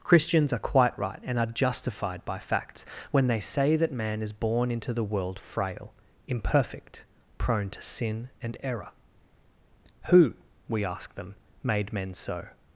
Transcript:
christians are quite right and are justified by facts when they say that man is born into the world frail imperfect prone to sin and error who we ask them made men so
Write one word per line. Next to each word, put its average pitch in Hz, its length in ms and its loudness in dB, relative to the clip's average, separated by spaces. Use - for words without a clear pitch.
christians 156 480 4
are 120 80 -2
quite - 380 2
right 98 260 -4
and 123 160 -2
are 113 60 2
justified 113 800 -2
by 95 140 -4
facts - 460 -4
when 135 160 4
they 117 120 2
say 143 360 2
that 160 160 2
man 110 300 -4
is 104 120 -6
born 117 380 0
into 117 220 -4
the 113 100 0
world 95 360 -2
frail - 540 -6
imperfect - 800 -2
prone 104 320 0
to - 120 -10
sin 113 480 -2
and 117 200 -6
error 120 300 -6
who 170 260 8
we 110 160 0
ask 90 320 -6
them 95 200 -10
made 104 300 0
men 95 200 -4
so 87 340 -4